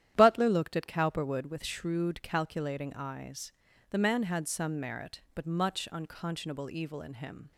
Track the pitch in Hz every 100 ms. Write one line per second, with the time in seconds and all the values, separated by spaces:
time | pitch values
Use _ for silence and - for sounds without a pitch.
0 | _ - 220 226 233 180 160 165 - 170
1 | 160 160 139 135 139 160 - - 170 170
2 | 170 165 - 165 160 165 147 139 143 -
3 | 139 135 131 135 - _ _ _ _ 202
4 | 208 240 196 175 151 - 160 151 127 117
5 | 151 - _ - 160 170 190 190 - 165
6 | 156 - 175 165 160 139 139 160 156 147
7 | 156 123 131 185 139